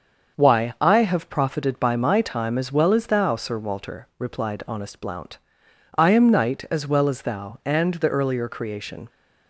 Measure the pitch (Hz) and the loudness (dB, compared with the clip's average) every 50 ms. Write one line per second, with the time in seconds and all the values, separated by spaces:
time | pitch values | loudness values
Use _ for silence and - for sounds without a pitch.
0 | _ _ _ _ _ _ _ - 143 139 117 113 117 120 - _ 151 165 196 233 | _ _ _ _ _ _ _ 4 6 6 6 6 2 -2 -4 _ 4 4 6 4
1 | 233 185 180 165 - _ - 151 135 131 - - 131 135 120 _ 131 120 120 120 | 4 2 0 -4 -4 _ -2 -2 -2 0 -2 -2 -4 -4 -2 _ 0 0 0 2
2 | 123 139 185 220 220 - - 120 113 113 117 127 131 127 135 147 156 185 214 233 | 2 2 2 2 0 -2 -4 -4 -4 -2 -2 -4 -4 -2 0 2 2 4 2 0
3 | 220 - 214 208 202 160 117 113 - - 120 110 107 107 98 98 - - 90 90 | 0 0 0 0 2 0 -2 -4 -4 -6 -6 -6 -4 -4 -6 -6 -6 -12 -14 -14
4 | 123 _ _ _ 127 120 - - 113 107 104 101 - - 110 104 101 - - _ | -16 _ _ _ -8 -8 -4 -4 -4 -4 -4 -6 -8 -8 -8 -8 -8 -10 -12 _
5 | - 101 90 90 - - - - _ _ _ _ _ _ _ _ _ _ - - | -10 -8 -8 -8 -12 -14 -18 -20 _ _ _ _ _ _ _ _ _ _ 0 2
6 | 160 180 208 233 240 233 220 151 113 120 135 - - - - 156 143 143 147 143 | 4 4 6 6 6 6 6 4 2 0 -2 -6 -6 -6 -6 -6 -2 0 2 2
7 | 143 143 131 - - 123 107 98 101 101 113 - _ 139 147 156 170 180 175 165 | 2 2 0 -2 -6 -6 -6 -6 -8 -12 -14 -10 _ -2 -2 0 0 0 0 0
8 | 156 143 139 139 139 131 131 120 120 117 - - 127 107 104 104 - - - - | -2 0 0 0 0 0 -2 -2 -4 -6 -6 -8 -8 -6 -6 -8 -10 -12 -14 -14
9 | - 120 _ _ _ _ _ _ _ | -16 -16 _ _ _ _ _ _ _